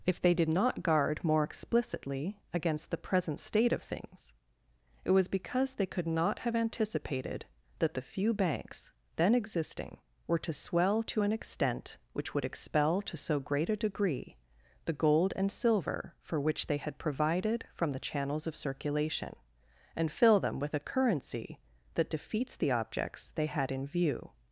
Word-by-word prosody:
If 180 Hz, -1 st, +1 dB
they 180 Hz, -1 st, +6 dB
did 165 Hz, -2 st, +2 dB
not 200 Hz, +11 st, +2 dB
guard 155 Hz, -2 st, +3 dB
more 155 Hz, -2 st, +4 dB
explicitly 195 Hz, -, -2 dB
against 165 Hz, -3 st, -1 dB
the -, -, 0 dB
present 175 Hz, -5 st, 0 dB
state 230 Hz, +3 st, +3 dB
of -, -, 0 dB
things, -, -, -10 dB, 0.7 s
it -, -, +2 dB
was 190 Hz, -1 st, +6 dB
because 255 Hz, +9 st, -1 dB
they 200 Hz, -, +1 dB
could 180 Hz, -2 st, -4 dB
not 165 Hz, 0 st, +1 dB
have 235 Hz, -1 st, -1 dB
anticipated 220 Hz, -, -1 dB, 0.3 s
that 160 Hz, -1 st, +2 dB
the 130 Hz, -, -3 dB
few 200 Hz, -, 0 dB
banks 190 Hz, -8 st, -2 dB, 0.2 s
then 185 Hz, +8 st, +5 dB
existing 215 Hz, -9 st, -2 dB, 0.3 s
were 170 Hz, -1 st, +2 dB
to 165 Hz, +1 st, -3 dB
swell 185 Hz, +8 st, +3 dB
to 215 Hz, -1 st, 0 dB
an 205 Hz, 0 st, +2 dB
extent 220 Hz, -, -2 dB, 0.2 s
which -, -, -4 dB
would -, -, 0 dB
expel 155 Hz, +5 st, +1 dB
to 175 Hz, -, -6 dB
so 150 Hz, -1 st, +1 dB
great 145 Hz, +3 st, -1 dB
a 215 Hz, -, +2 dB
degree 200 Hz, -, -1 dB, 0.5 s
the 165 Hz, -, 0 dB
gold 155 Hz, +5 st, +4 dB
and 195 Hz, +1 st, +1 dB
silver 215 Hz, -, +1 dB
for 160 Hz, -, -3 dB
which 155 Hz, +2 st, +1 dB
they 145 Hz, -, +1 dB
had 145 Hz, 0 st, -6 dB
provided 165 Hz, -, 0 dB
from 165 Hz, -4 st, -1 dB
the 130 Hz, -, -4 dB
channels 145 Hz, +3 st, -2 dB
of 160 Hz, -, -3 dB
circulation, 150 Hz, +2 st, -2 dB, 0.6 s
and 160 Hz, -1 st, 0 dB
fill 225 Hz, +2 st, +7 dB
them -, -, -2 dB
with 145 Hz, +2 st, -2 dB
a 150 Hz, -, +1 dB
currency 225 Hz, -, -1 dB, 0.4 s
that -, -, +2 dB
defeats 215 Hz, +10 st, -3 dB
the 145 Hz, -6 st, +1 dB
objects 115 Hz, -2 st, -2 dB
they 155 Hz, -1 st, 0 dB
had 140 Hz, -3 st, -1 dB
in 135 Hz, 0 st, -3 dB
view. 155 Hz, -, -1 dB
165 Hz, 170 wpm, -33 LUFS, 150-205 Hz, 0.7 s, fill